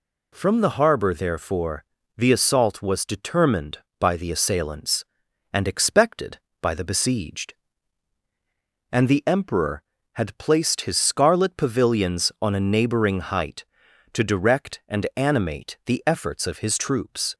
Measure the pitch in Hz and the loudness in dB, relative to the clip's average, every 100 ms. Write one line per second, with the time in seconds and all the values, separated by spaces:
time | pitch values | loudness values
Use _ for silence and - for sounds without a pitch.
0 | _ _ _ - 180 233 196 123 156 139 | _ _ _ -2 0 2 2 4 2 4
1 | 101 85 90 82 - 92 82 76 _ _ | 2 0 -2 -4 -4 -2 -2 -6 _ _
2 | _ - 123 117 - 135 113 - 95 95 | _ 0 0 2 0 2 2 0 -4 -4
3 | - 104 - 170 156 98 73 - _ _ | -4 -8 -4 2 2 2 -4 -14 _ _
4 | 92 87 85 80 - 92 76 76 - - | 0 0 -4 -2 0 0 -4 -8 -4 -6
5 | - _ _ _ _ 101 98 - - 196 | -6 _ _ _ _ -2 -2 -2 2 4
6 | 226 - - - _ _ 85 82 87 98 | 2 -2 -12 -12 _ _ -4 -2 -4 -2
7 | 127 123 78 - - _ _ _ _ _ | 0 -2 -6 -10 -14 _ _ _ _ _
8 | _ _ _ _ _ _ _ _ _ 120 | _ _ _ _ _ _ _ _ _ 0
9 | 127 143 - 185 190 98 73 71 _ _ | 4 2 2 0 0 0 0 -4 _ _
10 | _ - 113 - - 160 165 - - 90 | _ -6 -6 -4 0 2 2 -4 -4 -2
11 | - - 143 180 185 - 139 113 120 113 | -2 4 4 4 0 0 -2 4 4 4
12 | 90 87 - - 104 98 98 107 120 117 | 0 0 -4 -2 -2 0 2 2 2 2
13 | 107 95 82 95 76 - - _ _ _ | 0 0 -2 -4 -4 -8 -20 _ _ _
14 | _ - 104 101 104 135 - - _ 104 | _ -2 0 2 2 2 -2 -20 _ -4
15 | - - 139 143 87 71 - - - 123 | -2 -2 2 2 0 -4 -12 -12 -4 -2
16 | - 165 - 71 92 82 110 - - 131 | 0 -2 -4 -6 -6 -4 -4 -4 -2 -4
17 | - - - | -4 -8 -8